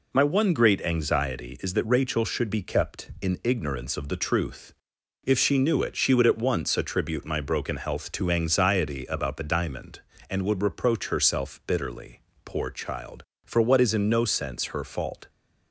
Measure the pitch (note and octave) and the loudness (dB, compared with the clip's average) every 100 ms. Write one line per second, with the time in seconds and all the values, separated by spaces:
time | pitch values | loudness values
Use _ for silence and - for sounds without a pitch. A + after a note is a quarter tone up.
0 | _ C3 D3 F3+ G#3+ C3+ A#2 G2 E2+ E2 | _ 2 4 4 2 6 6 6 0 -2
1 | D2 D2 C#2+ B1+ B1 C2 F#2 G2 G#2+ B2 | 2 0 0 -4 -10 -8 -2 -2 2 2
2 | C3 - A2+ - A2+ G#2+ - - E2+ - | 2 0 -2 -2 -2 -2 0 -2 -2 -6
3 | - - F#2+ F2 A#2 B2+ D2+ C2 B1+ - | -14 -4 -2 0 0 -2 -2 -4 -6 -6
4 | C#2+ F2+ - A#2+ C#2 - - _ _ _ | -4 -4 0 0 0 -6 -18 _ _ _
5 | _ _ - C3 - C#3 C#3 C#3+ C2+ - | _ _ 0 2 2 2 2 2 0 -2
6 | - B2+ A#2 G#2+ A#2+ G#2 - F2+ E2+ F#2+ | 2 6 6 4 0 0 0 -2 0 -2
7 | E2 D2+ D#2+ D#2 C#2+ D#2 D2 C#2+ - D2 | -2 -4 -4 -4 0 -2 -2 -4 -2 -4
8 | - - F2+ F2 D#2+ - F#2 G2+ D2+ C#2 | -4 -2 0 0 0 2 2 2 0 -4
9 | C2 D#2 C#2 C2+ D2+ E2 E2+ B1 - - | -6 -2 -2 -4 -2 -2 -2 -6 -12 -18
10 | _ - - G2 F#2+ G2 G2+ - B2 A2+ | _ -20 -6 -2 0 2 0 2 0 0
11 | - D#2 - D2+ C2+ - - F2 C2 A#1+ | -2 0 2 0 -4 -8 -2 -2 -2 -8
12 | G1+ - _ _ - D#2 C2 - - B1 | -14 -20 _ _ -6 -4 -4 -6 -8 -8
13 | A1+ A1 - _ _ A#2 A2+ C3 A#2+ G#2 | -8 -14 -18 _ _ 2 4 4 4 2
14 | G#2 A#2 A#2 - C#2 A#1+ - D2 C#2 - | 2 2 2 -2 -4 -6 -6 -6 -6 -4
15 | D#2+ - - _ _ _ _ | -4 -6 -18 _ _ _ _